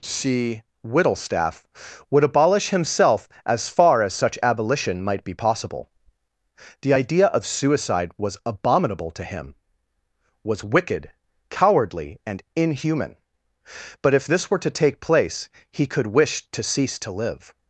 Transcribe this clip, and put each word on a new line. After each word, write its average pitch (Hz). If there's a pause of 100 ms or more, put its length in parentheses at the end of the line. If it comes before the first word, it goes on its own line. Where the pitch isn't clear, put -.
C, 120 (200)
Whittlestaff, 110 (460)
would 143
abolish 160
himself 165 (160)
as 113
far 160
as 98
such -
abolition 110
might 101
be 95
possible. 107 (920)
The 135
idea 156
of -
suicide 107
was 101
abominable 113
to 92
him 73 (880)
was 107
wicked, 107 (400)
cowardly, 107
and 101 (120)
inhuman. 156 (880)
But 135
if 135
this 175
were 190
to -
take 143
place 135 (220)
he 143
could 131
wish 127
to -
cease -
to 110
live. 95 (160)